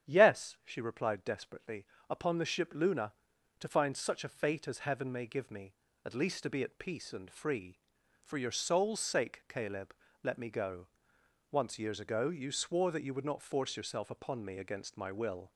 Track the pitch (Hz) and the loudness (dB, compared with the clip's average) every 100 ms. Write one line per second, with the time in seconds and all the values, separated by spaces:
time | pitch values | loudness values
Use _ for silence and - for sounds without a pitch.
0 | - 165 208 123 - - - - 113 - | 4 12 12 10 -8 -16 -10 -4 -4 0
1 | 117 104 - 104 - - - 107 - - | 0 2 -2 -4 -6 -14 -10 -10 -10 -20
2 | _ 143 175 170 160 - 170 147 180 156 | _ -2 0 2 0 0 -2 2 2 2
3 | 107 _ _ _ _ _ - 165 143 131 | -2 _ _ _ _ _ 0 2 2 0
4 | - 185 - - 151 156 - 123 147 131 | -2 -4 -6 0 0 0 -4 -4 -2 -2
5 | 131 123 120 139 120 104 98 _ _ _ | -2 -4 -4 -4 -6 -10 -12 _ _ _
6 | - - 185 - 110 139 123 _ - 175 | -8 0 0 0 -4 -2 -4 _ -8 -8
7 | - 107 92 - 151 127 90 90 _ _ | -8 -10 -10 -6 -2 -2 -4 -18 _ _
8 | _ _ - 151 123 - - 170 208 220 | _ _ -8 -4 -2 -2 2 4 4 0
9 | - 165 120 - _ 131 107 98 98 - | 0 0 0 -6 _ -6 -4 -4 -8 -16
10 | _ _ 127 123 117 110 98 90 90 _ | _ _ -6 -4 -4 -2 -2 -4 -14 _
11 | _ _ _ _ _ 143 117 - 107 101 | _ _ _ _ _ -2 -2 -2 -4 -4
12 | 104 110 139 170 135 - - 170 185 156 | -2 0 0 -2 -4 -4 -2 0 2 0
13 | 135 131 139 139 - 143 131 - 104 120 | -4 -4 -2 -4 -2 -2 -2 -4 -4 -6
14 | 104 120 - 127 98 95 95 101 - - | -6 -8 -6 -6 -6 -8 -6 -6 -8 -6
15 | 95 98 113 90 95 | -6 -2 -2 -4 -10